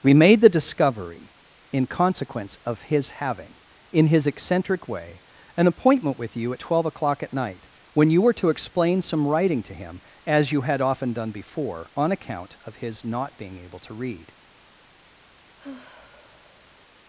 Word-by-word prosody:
"We 135 +1 +8
made 190 +9 +9
the 225 - +11
discovery 135 - -1 0.4
in 135 -1 0
consequence 135 - -3
of 120 -3 -6
his 145 -3 -1
having, - - -8 0.3
in 155 0 +5
his 155 -1 +4
eccentric 180 +5 -1
way, 85 0 -11 0.3
an 170 +1 +4
appointment 215 - +2
with 115 0 -9
you 120 +1 -4
at - - -11
twelve 165 -1 0
o'clock 145 -2 -2
at - - -9
night, 120 -9 -6 0.3
when 150 +1 +6
you 170 +3 +5
were 240 +3 +5
to 175 - 0
explain 175 +3 0
some 155 -4 -1
writing 155 -2 +1
to 90 - -15
him 90 +2 -15 0.2
as 150 -2 +2
you 145 - +1
had 140 0 -2
often 130 -1 -1
done 110 -2 -6
before 100 -3 -9
on - - +1
account - - -9
of - - -16
his 115 -2 -9
not 120 +5 -6
being 95 -3 -15
able 90 +1 -18
to 120 +4 -17
read. 110 -8 -10
140 Hz, 160 wpm, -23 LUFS, 115-165 Hz, 0.4 s, the